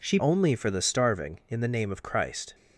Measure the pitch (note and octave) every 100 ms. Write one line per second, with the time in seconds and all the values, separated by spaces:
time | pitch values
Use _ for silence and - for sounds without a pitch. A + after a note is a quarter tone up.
0 | - G3 C#3+ F3+ F3 A#2 G#2+ F#2+ - C3
1 | B2 F#2+ D2+ E2 _ A#2 A#2+ A#2 G#2 F#2
2 | - A2+ C#2 - - - _